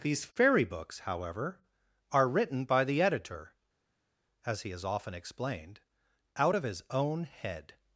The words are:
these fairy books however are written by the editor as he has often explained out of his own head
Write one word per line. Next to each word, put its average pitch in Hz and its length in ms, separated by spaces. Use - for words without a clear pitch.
these 151 240
fairy 247 380
books 87 360
however 92 640
are 135 160
written 139 380
by 131 180
the 143 200
editor 95 520
as 110 180
he 104 80
has 87 140
often 98 300
explained 98 680
out 175 220
of 190 80
his 104 260
own 147 360
head 85 500